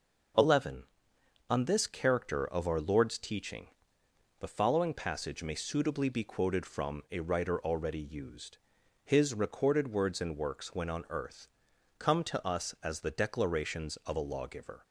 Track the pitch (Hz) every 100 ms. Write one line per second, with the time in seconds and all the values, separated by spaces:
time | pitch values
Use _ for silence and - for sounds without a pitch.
0 | _ _ _ - 147 143 - - - _
1 | _ _ _ _ _ 123 127 214 - -
2 | 131 123 - 71 69 87 85 82 78 104
3 | 113 - - 104 - 52 - _ _ _
4 | _ _ _ _ - - 107 156 175 147
5 | 92 76 - 73 80 76 - 147 147 139
6 | 139 120 104 - 92 92 - - 73 73
7 | - 87 82 87 87 85 82 82 78 78
8 | 71 73 65 60 - - _ _ _ _
9 | - 139 147 107 101 - 135 147 135 104
10 | 95 90 85 76 73 67 - 92 85 82
11 | - 80 64 - - _ _ _ _ _
12 | - 165 160 - 95 87 - - 80 80
13 | 80 - 107 - 95 82 76 82 78 -
14 | - 78 71 67 64 71 - - _